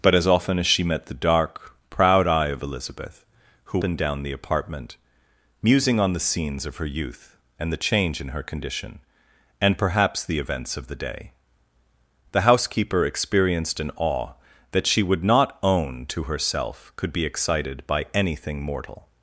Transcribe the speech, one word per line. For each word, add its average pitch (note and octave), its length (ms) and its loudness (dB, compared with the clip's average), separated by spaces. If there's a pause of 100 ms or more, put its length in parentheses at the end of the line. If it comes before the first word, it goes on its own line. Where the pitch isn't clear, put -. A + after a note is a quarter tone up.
But F#2 140 6
as F2 120 4
often F2+ 300 4
as F2 100 0
she - 160 2
met E2 220 0
the - 80 -12
dark, E2 600 0 (160)
proud F#2 380 6
eye D#2+ 200 2
of C#2 160 -4
Elizabeth, - 640 -10 (400)
who - 180 -2
and F2+ 140 0
down C#2+ 260 -2
the C#2+ 100 -4
apartment, D2 640 -4 (640)
musing B2+ 380 4
on F#2+ 140 2
the E2+ 80 -2
scenes D2 440 -4
of D2 120 -8
her D#2+ 100 -4
youth C#2 500 -8 (220)
and E2 140 -4
the D#2 40 -2
change F#2 440 0
in C2+ 80 -8
her C2+ 140 -6
condition, - 580 -8 (600)
and G2 180 4
perhaps G2 460 0
the D#2+ 140 -2
events C2+ 380 -6
of C2 100 -10
the C#2+ 80 -10
day, - 380 -10 (1000)
the G2 120 2
housekeeper G#2 600 2
experienced F2 760 0
an D2 160 -4
awe C#2 360 -2 (380)
that F#2 160 0
she - 160 2
would F#2 220 0
not A#2+ 380 4
own D2+ 440 0
to E2 180 -6
herself D2 720 -6
could F2 160 -4
be D#2+ 140 -2
excited D2 640 -4
by D2+ 180 -2 (100)
anything D#2 480 -2
mortal. - 460 -8 (140)